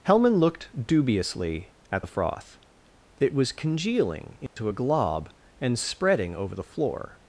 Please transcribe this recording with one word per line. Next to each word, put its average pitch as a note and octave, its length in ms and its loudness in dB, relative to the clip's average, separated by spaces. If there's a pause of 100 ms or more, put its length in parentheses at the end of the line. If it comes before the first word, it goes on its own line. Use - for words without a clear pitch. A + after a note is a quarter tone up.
Hellman A3+ 340 6
looked D#3+ 480 0
dubiously G2 840 0 (180)
at G2 140 -2
the - 60 -10
froth. - 520 -4 (600)
It C#3 140 2
was C3+ 200 0
congealing D#3+ 880 -2
into - 280 -8
a G#2 60 -2
glob G2+ 580 -2 (300)
and B2 180 -2
spreading A2+ 560 -2
over F#2+ 200 -8
the F#2+ 100 -8
floor. - 640 -6